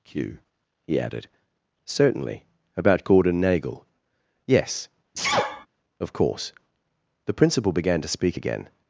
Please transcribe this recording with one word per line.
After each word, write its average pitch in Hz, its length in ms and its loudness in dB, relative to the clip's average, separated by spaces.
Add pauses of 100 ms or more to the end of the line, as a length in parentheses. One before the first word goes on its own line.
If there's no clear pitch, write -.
Q.," 57 360 -8 (460)
he 73 140 -2
added. 58 280 -8 (580)
"Certainly, 69 580 -2 (320)
about 92 280 2
Gordon 90 360 4
Nagel...?" 82 460 -2 (600)
"Yes, - 440 0 (1080)
of 92 120 -6
course." - 400 -2 (760)
The - 80 -4
principal 139 380 2
began 85 300 0
to 76 60 -10
speak - 300 -2
again. 53 360 -8 (180)